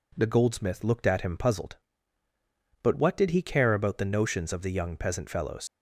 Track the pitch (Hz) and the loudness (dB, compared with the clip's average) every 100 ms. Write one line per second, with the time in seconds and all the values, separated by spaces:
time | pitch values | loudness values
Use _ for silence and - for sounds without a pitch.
0 | _ - 110 117 120 - 98 87 107 117 | _ -2 2 4 2 0 -4 -2 -2 2
1 | 101 92 92 87 127 95 73 - _ _ | 2 2 -2 0 0 0 -6 -14 _ _
2 | _ _ _ _ _ _ _ _ 120 143 | _ _ _ _ _ _ _ _ 0 2
3 | 156 - 190 180 - 147 123 104 104 - | 0 2 2 2 0 2 4 4 0 -2
4 | 98 104 107 92 80 90 95 92 87 80 | -2 0 0 -2 -4 -6 -4 -4 -4 -4
5 | 95 90 78 85 76 - - _ | -4 -4 -4 -4 -4 -8 -14 _